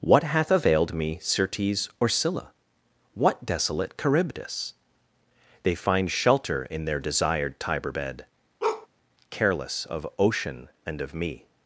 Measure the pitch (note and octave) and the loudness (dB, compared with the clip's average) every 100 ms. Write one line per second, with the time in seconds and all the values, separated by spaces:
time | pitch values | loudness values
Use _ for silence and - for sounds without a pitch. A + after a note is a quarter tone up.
0 | D2+ C3 D3 D#3 D#3+ F#3+ F#2 D#2 E2 D#2+ | 6 6 6 0 2 4 6 4 4 0
1 | D#2 E2 - - F#2+ - G2 G2+ - _ | -2 -4 -2 0 0 0 -2 -2 -6 _
2 | A#2 - E3 F3+ - _ _ _ _ _ | 0 0 -2 -4 -8 _ _ _ _ _
3 | _ G2+ D#3 - A#2+ F2 - D#2+ F2+ - | _ 0 0 0 -4 -2 -2 -2 -4 -2
4 | D3 D3 F3+ - - - - _ _ _ | 0 2 0 -6 -10 -10 -10 _ _ _
5 | _ _ _ _ _ _ - F2 - F#2+ | _ _ _ _ _ _ 0 0 0 2
6 | F#2 - B2 C3+ - C#2+ C2 D#2+ D#2 D2 | 0 2 4 4 2 -4 -4 -6 -2 -2
7 | D2 C#2+ D#2+ D#2+ C#2+ - - D2+ C#2+ C#2 | -2 0 0 0 -2 -6 -4 -4 -4 -6
8 | C#2 B1+ - _ _ _ - - - _ | -6 -10 -18 _ _ _ -4 -4 -14 _
9 | _ _ _ - G#2 E2 B1+ - - D#2+ | _ _ _ 0 2 2 -4 -8 -6 -6
10 | D2 - G2+ G#2+ - B1+ C2 _ - D2+ | -6 2 4 4 -4 -8 -16 _ -10 -6
11 | C#2 E2 E2+ B1 _ _ | -6 -4 -4 -6 _ _